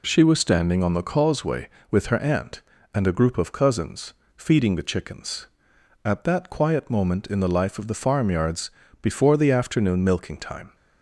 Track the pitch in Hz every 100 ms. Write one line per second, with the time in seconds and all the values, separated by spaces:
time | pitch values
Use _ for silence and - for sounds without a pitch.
0 | - - 160 156 - 85 85 90 90 87
1 | - 147 151 151 - 62 - _ _ -
2 | - 117 147 131 - - _ _ _ 107
3 | 92 87 123 104 85 - 139 110 80 -
4 | - _ _ _ - 156 117 87 - 95
5 | - - - - - _ _ _ _ _
6 | 107 101 - 175 - - 156 156 - 113
7 | 92 90 - 101 92 87 95 - 107 107
8 | 131 139 110 85 80 85 - _ _ _
9 | 107 - 143 147 147 127 123 123 98 90
10 | 95 90 - 76 - 73 - _ _ _